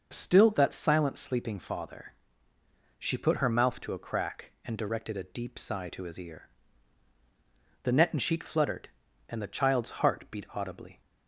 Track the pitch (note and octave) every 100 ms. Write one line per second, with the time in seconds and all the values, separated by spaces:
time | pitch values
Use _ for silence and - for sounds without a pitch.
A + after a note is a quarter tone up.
0 | _ - - F3+ A3 G#3 C#3 - - D#3
1 | C#3+ - - B2 A#2 G2+ - F#2 E2+ -
2 | - _ _ _ _ _ _ _ _ _
3 | - B2+ - E3 C3 A#2 B2 - - F#2
4 | - G#2 E2+ - - _ - A2 G#2 A2+
5 | - G2 F2+ - A#2+ - - G2+ F2+ -
6 | F2+ E2+ F2 D#2+ - _ _ _ _ _
7 | _ _ _ _ _ _ _ _ - C3
8 | E3 D3+ - E3 - D#3+ C3+ F2+ - _
9 | _ _ - A2+ G#2 - C3+ C3 A2 -
10 | C#3+ F#2+ - G#2 - G2+ G2 F2+ F2+ -
11 | _ _